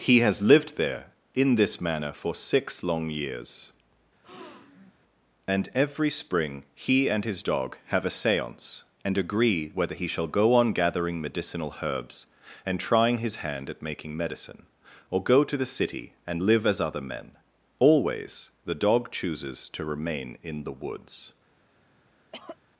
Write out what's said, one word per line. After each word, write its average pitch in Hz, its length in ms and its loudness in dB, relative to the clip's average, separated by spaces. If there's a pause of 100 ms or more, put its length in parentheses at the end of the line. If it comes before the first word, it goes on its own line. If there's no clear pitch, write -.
He 123 200 6
has 101 200 4
lived 139 360 6
there 69 340 -4 (240)
in 131 220 4
this 104 220 4
manner 78 320 -2
for 82 220 -4
six - 480 0
long 82 300 -2
years, 67 600 -8 (1800)
and 95 260 0
every 143 380 0
spring 76 540 -2 (100)
he 131 340 2
and 104 160 0
his 101 160 -2
dog 67 460 -2
have 92 180 0
a 90 60 0
seance - 720 -2 (200)
and 98 140 0
agree 92 560 0
whether 85 220 -2
he 87 140 -4
shall 85 180 -2
go 104 260 4
on 120 200 4
gathering 87 500 0
medicinal 76 640 -4
herbs 67 420 -6 (400)
and 92 140 -2
trying 117 400 2
his 113 160 -2
hand 71 340 -6
at 78 140 -10
making 78 340 -8
medicine - 480 -6 (460)
or 98 100 2
go 131 220 6
to 143 120 -2
the 131 180 -2
city 65 420 -4 (100)
and 85 160 -4
live 107 240 4
as 98 160 2
other 76 220 -2
men. 58 300 -10 (460)
Always 92 680 2 (160)
the 82 160 -4
dog 117 300 2
chooses 71 640 -6
to 80 100 -6
remain 73 580 -6
in 76 220 -8
the 71 80 -8
woods. - 600 -10 (1500)